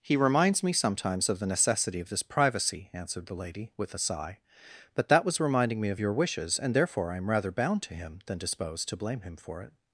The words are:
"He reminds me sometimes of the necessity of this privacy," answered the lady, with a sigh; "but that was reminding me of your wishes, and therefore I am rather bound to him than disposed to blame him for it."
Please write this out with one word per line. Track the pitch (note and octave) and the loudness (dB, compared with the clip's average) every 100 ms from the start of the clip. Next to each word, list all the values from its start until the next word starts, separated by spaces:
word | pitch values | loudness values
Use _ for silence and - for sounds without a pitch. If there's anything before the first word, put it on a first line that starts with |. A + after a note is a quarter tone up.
"He | - C#3+ | 2 4
reminds | C3+ C#3 F#3 G3 | 6 6 6 4
me | F#3 | 2
sometimes | F3 A2+ G2 G2 F#2 - | 2 0 0 -2 0 0
of | F#2+ | 0
the | |
necessity | G2 F#2 - A2 - F2+ | -2 2 2 2 0 -2
of | E2+ | -4
this | G2+ | -6
privacy," | - - C#3 A2+ - - F#2+ | -2 2 2 2 -2 -4 -10
answered | F2+ F2 - F2 | -10 -8 -8 -8
the | |
lady, | F2+ F2+ F#2 A2 - | -8 -8 -8 -12 -6
with | G2+ | -6
a | - | -2
sigh; | - D#2+ D#2 G2 _ - - - - | -2 -2 -6 -10 _ -20 -20 -20 -6
"but | - - | -4 4
that | D#3 | 4
was | E3+ - | 4 0
reminding | D3+ C3 A#2+ A2 | 2 4 2 0
me | G#2 | -2
of | F#2+ | 0
your | G#2 | 0
wishes, | G#2+ F3 - E2 - | 2 0 -2 -4 -2
and | C3 | 2
therefore | B2 E3+ - E2+ | 2 2 -2 -2
I | F2+ | -4
am | F#2+ | 0
rather | G#2+ F#2+ | 0 0
bound | F2+ C3+ G#3 | -2 0 0
to | - | -4
him | E2 E2+ E2+ - | -10 -10 -12 -8
than | F2+ | -6
disposed | F#2 - D#2+ D#2+ - | -4 -4 -6 -6 -6
to | F#2 | -4
blame | G#2 B2+ | -4 -6
him | F2+ D#2+ | -8 -14
for | - E2+ | -12 -12
it." | A2 _ _ | -12 _ _